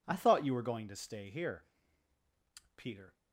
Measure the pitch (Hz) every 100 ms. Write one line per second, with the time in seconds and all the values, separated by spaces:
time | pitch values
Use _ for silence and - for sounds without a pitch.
0 | - 180 240 185 143 123 120 113 107 101
1 | - 107 98 120 170 87 _ _ _ _
2 | _ _ _ _ _ - _ - 131 98
3 | 92 _ _